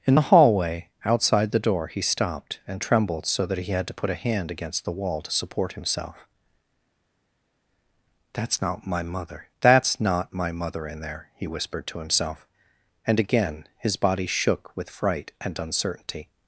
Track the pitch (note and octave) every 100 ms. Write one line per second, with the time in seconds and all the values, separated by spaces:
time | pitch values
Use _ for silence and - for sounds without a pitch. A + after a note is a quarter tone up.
0 | - C3+ D3 F3+ C#3 G2+ E2+ E2+ - _
1 | A2 A#2 - G#2 G#2+ A2+ A2 F2+ D#2+ -
2 | - - F#2+ D2+ _ - - F#2+ - A#2
3 | G2+ D#2+ - - F#2 F#2 F2+ F#2 F2+ -
4 | G2 F2 B2 G#2+ E2 E2+ D#2+ - - F2
5 | F#2+ D#2 - - F2 - F#2 - E2 -
6 | D#2+ - - _ _ _ _ _ _ _
7 | _ _ _ _ _ _ _ _ _ _
8 | _ _ _ - A2+ - F#2 F2+ F#2+ F2
9 | E2+ F2+ F2 - - _ B2 C3 - -
10 | G#2+ F2+ F#2 F#2 F2 E2+ E2+ E2 D2+ D#2
11 | D#2 D2+ - _ F2 E2 - E2 - E2+
12 | E2 - D#2+ D#2 _ _ _ _ _ _
13 | - A2 G2+ - F2 D#2 - _ A2 -
14 | G2 F#2 F#2 - - F2+ - - F2+ -
15 | G2+ E2 - _ G2 E2 E2 - G2 -
16 | - D#2 - _